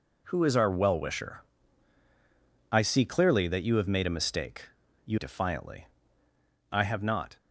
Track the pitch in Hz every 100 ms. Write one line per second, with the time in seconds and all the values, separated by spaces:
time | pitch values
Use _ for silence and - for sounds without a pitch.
0 | _ _ - 180 160 123 107 90 98 85
1 | 71 - - - _ _ _ _ _ _
2 | _ _ _ _ _ _ _ 110 107 139
3 | 113 - 185 117 87 92 104 113 95 95
4 | 90 85 - 85 62 - - _ _ _
5 | - 107 - - 90 78 - - - _
6 | _ _ _ _ _ _ _ 101 101 107
7 | 104 107 - - _